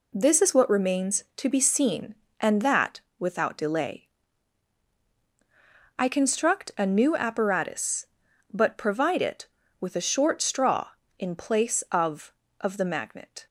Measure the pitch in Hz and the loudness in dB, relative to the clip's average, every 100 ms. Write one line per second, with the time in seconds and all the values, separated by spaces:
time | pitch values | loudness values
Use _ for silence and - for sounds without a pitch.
0 | _ 190 262 330 392 262 - 202 185 185 | _ 2 4 4 4 4 4 2 2 -2
1 | 190 - _ - 269 269 254 - 269 165 | -2 -4 _ -6 -2 2 2 2 0 0
2 | - - _ _ 220 208 269 214 110 - | -8 -18 _ _ 2 2 2 2 0 -6
3 | _ _ 180 180 151 - 151 160 143 - | _ _ -6 -2 -4 -2 -2 -2 -4 -8
4 | _ _ _ _ _ _ _ _ _ _ | _ _ _ _ _ _ _ _ _ _
5 | _ _ _ _ _ _ _ _ _ - | _ _ _ _ _ _ _ _ _ -2
6 | 254 285 269 - 311 392 - - 196 196 | 0 2 2 2 0 0 -4 -2 2 4
7 | 269 330 226 220 214 180 - - - - | 4 2 -2 0 0 0 -2 -6 -6 -6
8 | - _ _ _ _ 190 226 - - 240 | -10 _ _ _ _ 0 0 2 -4 0
9 | 302 370 120 - - _ _ _ 185 175 | 0 0 -2 -6 -20 _ _ _ -6 -4
10 | - - 302 - - - 254 135 - _ | -2 0 0 0 -4 0 0 0 -4 _
11 | _ _ 185 170 - 220 233 - - 180 | _ _ -8 -8 -2 -2 0 -4 -2 -2
12 | 165 151 - _ _ _ 202 196 185 156 | -2 -4 -18 _ _ _ -6 -2 -2 -2
13 | 110 - - - - | -6 -14 -20 -20 -20